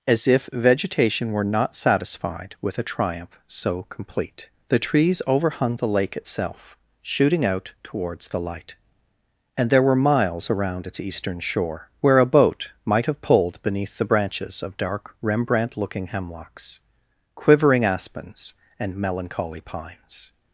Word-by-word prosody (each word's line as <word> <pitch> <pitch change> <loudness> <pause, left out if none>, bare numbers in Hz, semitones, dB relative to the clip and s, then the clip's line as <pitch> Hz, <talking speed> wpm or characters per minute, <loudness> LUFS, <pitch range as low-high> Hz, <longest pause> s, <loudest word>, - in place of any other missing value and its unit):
As 115 -1 +8
if 130 +1 +3
vegetation 125 - +2
were 105 -1 -1
not 105 +2 0
satisfied - - +1
with - - -5
a - - -2
triumph 85 +1 -5
so 90 +1 0
complete, - - -8 0.2
the - - +3
trees 165 +4 +3
overhung 135 -3 0
the 120 0 -3
lake 100 -2 -1
itself, - - -2 0.2
shooting 145 +3 +1
out 95 -1 -3
towards 85 -2 -5
the 90 - -4
light; 85 -1 -10 0.8
and 125 -2 +1
there 130 -1 +6
were 135 0 +4
miles 130 - +3
around 95 -4 -3
its 90 - +2
eastern 95 -2 -3
shore, 80 -2 -4
where 135 -2 +5
a 130 - +7
boat 125 - +3
might 110 +5 +1
have 150 -1 -3
pulled 85 0 +2
beneath 100 -1 -5
the 115 - -1
branches 100 -2 0
of 95 0 -9
dark 100 +2 -6
Rembrandt 115 +1 -1
looking 100 -2 -6
hemlocks, 85 -3 -6 0.6
"quivering 145 -5 +5
aspens," 95 -4 0 0.3
and 95 -2 -6
melancholy 90 -4 -6
pines. - - -8
105 Hz, 145 wpm, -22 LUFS, 90-125 Hz, 0.8 s, As